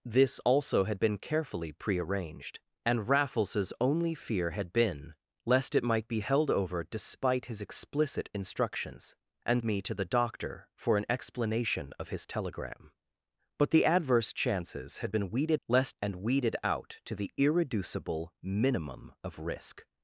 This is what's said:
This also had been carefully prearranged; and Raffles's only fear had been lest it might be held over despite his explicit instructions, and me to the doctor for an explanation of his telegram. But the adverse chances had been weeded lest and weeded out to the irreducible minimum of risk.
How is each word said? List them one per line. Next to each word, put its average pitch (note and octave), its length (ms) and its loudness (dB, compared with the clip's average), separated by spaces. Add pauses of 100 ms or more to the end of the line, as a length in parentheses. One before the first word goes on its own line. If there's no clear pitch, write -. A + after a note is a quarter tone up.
This B2+ 360 4
also B2 460 4
had G#2 140 -2
been G#2+ 200 2
carefully A2 520 -4
prearranged; F2 880 -4 (240)
and A#2 240 0
Raffles's A#2 720 2
only E3 360 2
fear F2+ 340 -2
had F2+ 240 -6
been D#2+ 400 0 (300)
lest B2+ 300 2
it C3+ 100 2
might A2+ 240 0
be A2 120 0
held C3+ 320 2
over F2+ 320 0
despite B2+ 640 -2
his G#2 160 -6
explicit - 720 -2
instructions, - 840 -4 (280)
and A#2+ 200 0
me G#2 200 0
to - 120 -4
the F#2 120 -2
doctor A#2 680 -2
for A2+ 220 2
an G#2 140 2
explanation A2 920 -2
of E2+ 80 -6
his - 180 -4
telegram. E2 680 -6 (680)
But C#3+ 120 2
the D#3+ 140 6
adverse C3 480 4
chances F2 680 -4
had G#2 120 -4
been G2+ 220 0
weeded D3+ 340 2
lest B2+ 340 2
and F#2 220 -2
weeded B2 420 2
out - 400 -2
to - 100 -6
the F#2+ 220 -2
irreducible G#2 960 0 (100)
minimum F2 680 0 (100)
of F2 180 -8
risk. - 460 -4 (180)